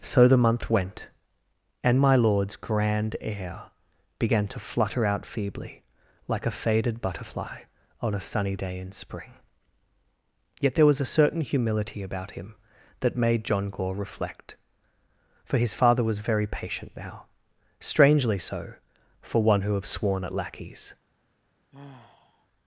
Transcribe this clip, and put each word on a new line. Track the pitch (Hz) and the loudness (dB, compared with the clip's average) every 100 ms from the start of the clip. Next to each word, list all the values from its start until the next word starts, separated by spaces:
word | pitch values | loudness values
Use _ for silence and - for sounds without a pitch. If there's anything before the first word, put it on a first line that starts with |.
So | - - 123 | 2 6 6
the | 127 | 6
month | 117 117 - | 4 0 0
went, | 110 92 - - _ _ _ _ _ _ _ | 0 0 -10 -18 _ _ _ _ _ _ _
and | 123 127 | 2 4
my | 139 131 | 4 6
lord's | 113 101 98 - | 4 4 0 -4
"grand | - 107 107 107 107 - | -4 0 0 0 -2 -6
air" | - 101 90 104 - _ _ _ _ _ | -8 -6 -8 -10 -16 _ _ _ _ _
began | 110 110 101 | 0 2 0
to | 101 | -6
flutter | - - 104 131 107 | -6 -2 0 0 0
out | 101 - | -2 -4
feebly | - 101 - - - _ _ _ _ - | -6 -6 -8 -12 -16 _ _ _ _ -6
like | 110 120 | -4 -4
a | |
faded | - 117 110 117 113 | -2 0 2 0 -2
butterfly | 95 87 113 110 95 - - _ _ _ | -6 -6 -8 -8 -8 -12 -18 _ _ _
on | 110 | -4
a | 101 | -2
sunny | - 110 101 98 | -2 -2 -2 -2
day | 95 92 | -6 -6
in | 95 | -8
spring. | - - 87 - - _ _ _ _ _ _ _ _ _ _ _ - | -8 -8 -10 -12 -20 _ _ _ _ _ _ _ _ _ _ _ -2
Yet | 170 - | 0 6
there | 151 | 6
was | 139 | 6
a | 139 | 2
certain | - 147 165 | 4 4 2
humility | 143 135 117 107 104 104 | -2 0 0 0 -2 -8
about | 95 92 92 | -8 -8 -8
him | - 98 - _ _ _ _ | -12 -12 -16 _ _ _ _
that | 123 123 | -2 2
made | 117 117 | 2 2
John | 110 101 101 | 0 -2 -2
Gore | 101 95 95 | -4 -4 -4
reflect, | 98 - 87 - - - _ _ _ _ _ _ _ _ | -6 -6 -8 -8 -20 -20 _ _ _ _ _ _ _ _
for | - 131 | -2 0
his | 117 | 0
father | - 123 120 | 4 4 4
was | 113 104 | 2 -2
very | 107 107 107 | -2 0 0
patient | - 92 - - - | -4 -8 -10 -10 -12
now, | 95 110 - _ _ _ _ _ | -12 -14 -20 _ _ _ _ _
strangely | - - 143 151 123 98 | -4 6 6 6 2 0
so | - 92 85 - _ _ _ _ | -2 -6 -10 -16 _ _ _ _
for | - 117 | -2 2
one | 110 101 | 4 4
who | 101 | 2
have | 101 - | -2 -2
sworn | - 104 95 | -2 0 -2
at | 92 | -4
lackeys. | 95 87 - 87 - - - _ _ _ _ _ _ _ 139 143 127 117 _ _ _ _ _ | -6 -6 -10 -12 -8 -10 -10 _ _ _ _ _ _ _ -20 -20 -20 -20 _ _ _ _ _